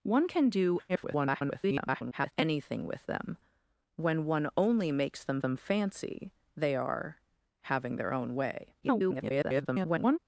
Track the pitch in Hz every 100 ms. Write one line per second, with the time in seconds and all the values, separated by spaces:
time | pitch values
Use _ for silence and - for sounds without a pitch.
0 | - 240 349 359 269 190 180 175 - 185
1 | - 147 139 135 143 135 196 135 - 131
2 | 120 - 139 - 160 151 - 113 - -
3 | - - - 170 _ _ _ _ _ -
4 | 160 160 151 156 151 - 202 233 170 139
5 | 139 - - 135 131 131 - 202 202 -
6 | - - 190 _ _ - 151 135 127 -
7 | 165 156 _ _ _ _ - 135 123 123
8 | 95 131 120 123 131 - - _ - 226
9 | 185 135 - 139 147 - 139 127 175 165
10 | 226 320